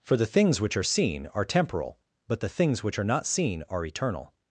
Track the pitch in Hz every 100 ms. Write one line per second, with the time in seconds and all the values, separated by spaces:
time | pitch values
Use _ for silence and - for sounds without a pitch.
0 | - 127 113 196 208 135 107 104 90 -
1 | 135 73 73 104 98 175 170 85 65 -
2 | _ _ - - 107 - 165 117 107 104
3 | 101 135 - - 147 85 73 92 82 -
4 | 131 80 69 _ _